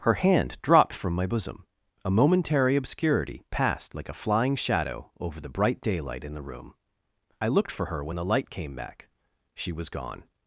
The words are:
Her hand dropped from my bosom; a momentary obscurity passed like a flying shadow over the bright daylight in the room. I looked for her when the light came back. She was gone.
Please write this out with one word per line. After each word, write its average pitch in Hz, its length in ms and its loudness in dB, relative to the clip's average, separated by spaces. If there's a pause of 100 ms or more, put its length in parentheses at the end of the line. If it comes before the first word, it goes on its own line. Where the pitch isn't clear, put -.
Her 110 140 4
hand 156 480 4
dropped 156 300 6
from 87 200 -2
my 90 140 0
bosom; 104 400 -4 (400)
a 92 60 2
momentary 139 680 4
obscurity 131 720 -2
passed - 420 -2
like 76 140 -8
a - 120 -10
flying 117 360 2
shadow 73 640 -2
over 78 220 -6
the 69 140 -12
bright 107 260 0
daylight 69 420 -4
in 76 120 -8
the 71 120 -10
room. 62 280 -14 (680)
I 110 80 0
looked 180 220 2
for 87 160 -4
her 80 140 -4
when 76 140 -4
the 87 180 -2
light 120 200 0
came 73 240 -8
back. - 320 -12 (480)
She - 160 -6
was 82 180 -6
gone. 55 360 -8 (220)